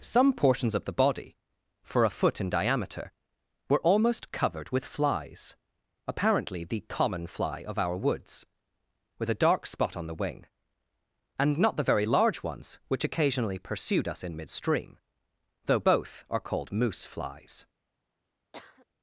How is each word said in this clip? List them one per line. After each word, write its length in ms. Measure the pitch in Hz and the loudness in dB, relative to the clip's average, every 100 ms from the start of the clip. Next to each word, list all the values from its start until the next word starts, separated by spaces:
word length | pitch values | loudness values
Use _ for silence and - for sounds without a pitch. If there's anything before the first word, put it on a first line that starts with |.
Some 300 | - 240 269 | 2 6 6
portions 400 | 262 135 123 120 | 6 4 6 2
of 120 | 101 | 2
the 140 | - 92 | 0 2
body, 360 | 135 - - _ _ _ _ _ | 2 2 -10 _ _ _ _ _
for 220 | - 123 | -2 4
a 40 | 110 | 4
foot 320 | - 180 - | 4 2 2
in 80 | 95 | 0
diameter, 600 | 87 101 135 95 - - _ _ _ _ _ _ | 0 0 0 -4 -8 -12 _ _ _ _ _ _
were 180 | 143 165 | 2 4
almost 440 | 208 226 233 - | 4 2 0 -6
covered 400 | - 120 80 78 | -4 -2 -2 -4
with 120 | 131 | -4
flies, 720 | - - 147 92 73 - - - _ _ _ _ - | -4 -2 0 0 -4 -10 -10 -12 _ _ _ _ -10
apparently 560 | - 214 180 92 90 | -2 0 0 -2 -6
the 160 | 85 110 - | -4 -6 -6
common 400 | - 131 90 85 | -2 -2 0 -6
fly 360 | - 82 78 - | -4 -4 -4 -6
of 100 | 104 | -4
our 180 | 90 | -2
woods, 480 | 92 131 101 - - - _ _ _ _ _ _ _ | 0 0 -2 -6 -12 -14 _ _ _ _ _ _ _
with 100 | 113 | -4
a 140 | 110 | 2
dark 240 | 160 180 - | 2 2 -2
spot 280 | - 104 | -4 -4
on 120 | 92 82 | -4 -8
the 100 | 82 | -4
wing, 280 | 95 50 - _ _ _ _ _ _ _ _ - | -4 -6 -18 _ _ _ _ _ _ _ _ 0
and 180 | 147 147 | 0 4
not 180 | 208 - | 2 2
the 120 | 139 | 2
very 180 | 110 107 | 2 4
large 340 | 139 220 - | 2 2 0
ones 380 | 85 62 - - _ | -8 -6 -10 -10 _
which 160 | 131 | -2
occasionally 560 | - - 143 131 110 95 | -2 0 0 2 0 -2
pursued 480 | - 104 - 190 92 | -4 -4 0 0 0
us 160 | 78 | -4
in 120 | 90 | -6
midstream, 640 | 80 78 - - 139 - - _ _ _ _ _ _ | -6 -6 -4 0 -2 -2 -20 _ _ _ _ _ _
though 140 | - 117 | 0 2
both 460 | - 135 - - - | 4 2 0 -16 -6
are 100 | 110 | -6
called 320 | - 90 71 | -2 -4 -2
moose 340 | 104 120 - | 0 0 -2
flies. 640 | - - 69 73 - - - _ _ _ _ _ _ _ _ - - _ _ _ | -8 -6 -8 -8 -10 -10 -10 _ _ _ _ _ _ _ _ -18 -18 _ _ _